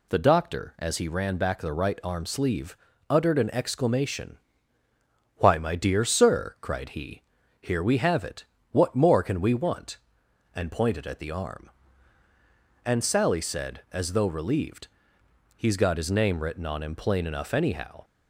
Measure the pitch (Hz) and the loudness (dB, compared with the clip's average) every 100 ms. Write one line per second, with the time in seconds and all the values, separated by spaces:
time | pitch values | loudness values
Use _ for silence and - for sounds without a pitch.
0 | _ 90 82 170 - 67 50 - 82 - | _ 2 6 4 2 -10 -10 -8 -6 -4
1 | 82 85 98 92 92 92 82 76 98 98 | -4 -2 -2 0 -2 -2 -4 -2 -2 -2
2 | 92 87 85 - 139 101 82 - _ _ | -6 -6 -6 -2 -2 -2 -6 -16 _ _
3 | _ 151 165 147 110 120 - - 123 123 | _ 2 4 2 0 -2 -6 -2 0 0
4 | 143 - - - _ _ _ _ _ _ | -2 -6 -10 -18 _ _ _ _ _ _
5 | _ _ _ _ 104 82 80 87 98 95 | _ _ _ _ 6 6 0 0 2 2
6 | 117 - 240 85 - - - 67 67 - | 0 4 4 4 -4 -12 -8 -8 -6 -10
7 | 67 - _ _ _ _ - 87 95 131 | -12 -16 _ _ _ _ -4 0 2 2
8 | 160 160 - - - _ _ 131 175 127 | 2 0 -4 -14 -20 _ _ 2 2 4
9 | 165 113 - 92 104 123 175 - - - | 6 6 2 0 0 0 -2 -6 -12 -18
10 | _ _ _ _ _ 90 82 - 117 78 | _ _ _ _ _ -8 -8 0 0 0
11 | 69 65 76 87 80 - - _ _ _ | -8 -10 -8 -6 -6 -10 -18 _ _ _
12 | _ _ _ _ _ _ _ _ - 120 | _ _ _ _ _ _ _ _ -2 0
13 | - 202 190 87 - - 67 65 _ 90 | 2 2 2 0 -2 -6 -8 -12 _ -6
14 | 85 101 101 78 82 151 90 - - _ | -2 0 0 -2 -2 -2 -4 -10 -20 _
15 | _ _ _ _ _ _ 117 95 98 82 | _ _ _ _ _ _ -2 2 2 2
16 | 82 101 107 85 80 90 80 76 76 80 | 0 2 2 0 -4 -4 -6 -4 -6 -4
17 | - 95 82 71 - 131 156 87 58 - | 0 0 0 -6 -2 0 0 -4 -10 -16
18 | - _ | -20 _